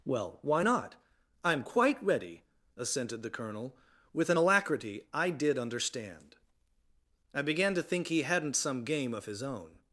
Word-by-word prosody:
"Well, - - -3
why - - +2
not? - - +2 0.5
I'm - - +3
quite 255 +2 +3
ready," 85 -2 -1 0.3
assented 120 -2 -3
the 115 - -7
Colonel, 120 +2 -8 0.4
with 165 +2 0
an 175 -2 +5
alacrity 165 - +3
I 170 +2 +1
did 150 -5 +1
understand. 115 - -5 1.0
I 140 - 0
began 180 +7 +2
to 170 - +1
think 175 0 -2
he 165 -1 +2
hadn't 155 -5 +1
some 130 -6 0
game 135 -4 -2
of - - -9
his 105 +3 -8
own. 125 -12 -9
135 Hz, 155 wpm, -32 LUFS, 115-165 Hz, 1.0 s, an